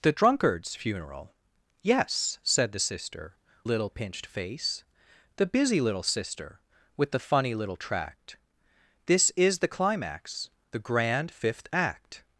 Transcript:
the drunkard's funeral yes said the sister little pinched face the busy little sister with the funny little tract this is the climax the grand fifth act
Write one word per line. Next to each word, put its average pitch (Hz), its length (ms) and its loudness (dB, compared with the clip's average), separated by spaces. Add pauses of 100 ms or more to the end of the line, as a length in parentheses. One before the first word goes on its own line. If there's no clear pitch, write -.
the 156 80 6
drunkard's 160 640 2
funeral 78 560 -8 (520)
yes - 580 0
said 120 300 0
the 101 80 -8
sister - 560 -6 (260)
little 110 260 0
pinched - 380 -8
face - 560 -6 (540)
the 196 100 2
busy 247 340 2
little 104 220 0
sister - 560 -6 (380)
with 143 160 0
the 131 80 0
funny 131 340 2
little 104 220 -4
tract - 600 -8 (720)
this 180 300 6
is 185 240 4
the 170 80 2
climax 170 840 -4 (220)
the 117 80 -4
grand 120 500 0
fifth - 420 -2
act - 520 -4 (160)